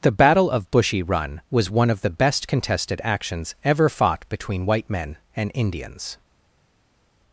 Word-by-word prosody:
The - - +5
battle 170 - +6
of 110 -8 -3
Bushy 110 -5 +3
Run 80 -2 -3
was 115 -8 +2
one 120 +2 +3
of 105 -4 -3
the - - 0
best 85 - +1
contested - - -2
actions 85 -1 -4
ever 150 +2 +4
fought 145 - 0
between 90 -2 -6
white 110 +3 0
men 80 -7 -6 0.2
and 105 -2 -3
Indians. 100 - -5
105 Hz, 155 wpm, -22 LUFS, 85-120 Hz, 0.2 s, battle